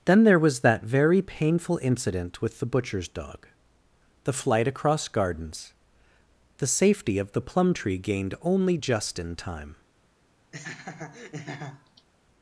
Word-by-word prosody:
Then 190 +6 +8
there 205 -6 +8
was 150 -6 +2
that 120 -5 +4
very 145 - +4
painful 170 +1 -1
incident 105 -9 -3
with 115 - -5
the - - -4
butcher's 120 -8 -3
dog, - - -14 0.8
the - - -2
flight 110 +3 +1
across 150 +3 -1
gardens, 80 -4 -5 0.8
the 140 - -3
safety 190 - +2
of 100 0 -7
the - - -2
plum 180 -1 +1
tree 95 - -4
gained 95 0 -4
only 180 +1 +1
just 115 - -3
in 85 -1 -9
time. 80 -3 -12
125 Hz, 125 wpm, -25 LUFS, -, 0.8 s, Then